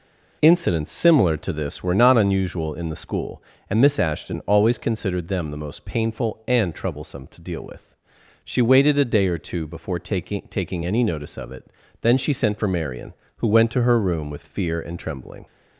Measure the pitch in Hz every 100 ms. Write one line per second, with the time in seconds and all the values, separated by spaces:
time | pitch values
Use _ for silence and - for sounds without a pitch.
0 | _ _ _ _ 156 170 - 82 73 -
1 | 170 156 90 78 - 76 71 - 90 95
2 | 123 127 101 95 92 87 78 78 82 80
3 | - 98 67 - _ _ _ 110 139 -
4 | 82 78 - 85 - 104 110 120 127 110
5 | 98 90 85 95 78 73 73 - - 120
6 | 113 - 117 - - 123 92 80 92 76
7 | 76 69 67 - 87 80 50 - _ _
8 | _ _ _ _ - - 117 131 139 143
9 | 127 110 95 85 - 87 78 82 - 87
10 | - 98 - 101 - 110 87 90 87 110
11 | 113 78 71 - 60 65 - _ _ _
12 | 117 127 - 135 110 104 101 90 76 62
13 | 53 - _ _ 110 110 117 127 120 120
14 | 95 85 73 73 - - 87 82 - 85
15 | - 69 50 50 50 _ _